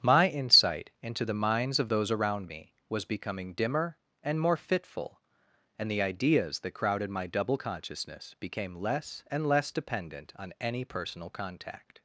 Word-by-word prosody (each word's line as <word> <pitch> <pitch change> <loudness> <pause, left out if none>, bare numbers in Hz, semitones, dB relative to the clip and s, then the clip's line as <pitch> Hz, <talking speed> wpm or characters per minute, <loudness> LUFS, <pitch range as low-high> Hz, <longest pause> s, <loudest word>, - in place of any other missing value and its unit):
My 145 +9 +8
insight 135 -7 +8
into 115 +1 -3
the 110 - -2
minds 115 +5 +2
of 125 -5 -1
those 105 -1 +1
around 105 -4 -1
me 80 -1 -13 0.2
was 110 -2 -3
becoming 95 -4 -6
dimmer 150 +8 -1 0.2
and 150 +2 -1
more 170 +1 +3
fitful, 180 +3 -4 0.6
and 110 0 -4
the 105 -1 +1
ideas 125 - +2
that - - -8
crowded 100 -1 0
my 95 -2 -4
double 100 +9 0
consciousness 110 - -8
became 95 -5 -7
less 125 - -4
and 150 +1 -2
less 145 0 +3
dependent 90 - -6
on 95 -3 -11
any 120 +1 -3
personal 85 -4 -7
contact. 95 -3 -10
110 Hz, 160 wpm, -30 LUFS, 100-140 Hz, 0.6 s, My